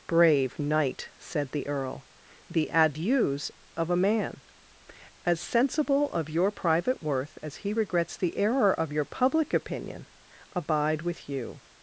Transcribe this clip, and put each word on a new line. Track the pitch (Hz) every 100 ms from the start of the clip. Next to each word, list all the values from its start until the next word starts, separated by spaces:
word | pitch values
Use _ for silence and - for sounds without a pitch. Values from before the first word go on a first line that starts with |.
| -
"Brave | 170 165 147 131 -
knight," | 143 156 139 - - -
said | - 151 143
the | 147 -
earl, | 143 131 127 - - - - -
"the | 160 -
adieus | 165 156 147 180 269 165 143 - - - -
of | 165
a |
man, | 180 190 220 147 - - - - - - - - -
as | - 170
sensible | - 233 269 - 294 277 294
of | - 151
your | 156 190
private | - 175 165 208 -
worth | 151 135 143 -
as | 151 -
he | 202
regrets | 214 208 175 165 -
the | 175 -
error | 208 269 208
of | - 156
your | 151
public | 143 - 254 320 311
opinion, | 165 - 139 113 - - - - - -
abide | 185 156 151 151 156
with | 170 170 -
you." | 139 104 - - -